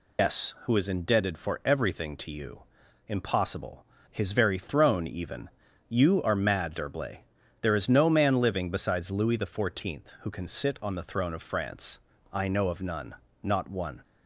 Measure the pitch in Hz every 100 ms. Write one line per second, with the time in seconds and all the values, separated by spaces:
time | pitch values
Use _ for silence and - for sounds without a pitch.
0 | _ - 95 - - - - 110 92 92
1 | 85 113 95 80 - 87 - 139 110 80
2 | 78 71 - 73 67 - - _ _ _
3 | - 101 - 113 95 82 65 - _ _
4 | _ - 95 107 107 92 - 143 151 95
5 | 80 71 80 65 58 _ _ _ _ 117
6 | 151 190 107 101 101 98 82 82 73 78
7 | 62 - _ _ _ _ 113 107 98 127
8 | 160 156 143 127 120 95 90 90 - 90
9 | 90 98 113 117 107 - 95 - 98 71
10 | - - 104 95 87 - 139 139 104 92
11 | - 101 87 82 - 90 67 - - -
12 | _ _ _ 98 98 98 95 87 92 80
13 | 60 - _ _ 98 98 - 95 82 64
14 | _ _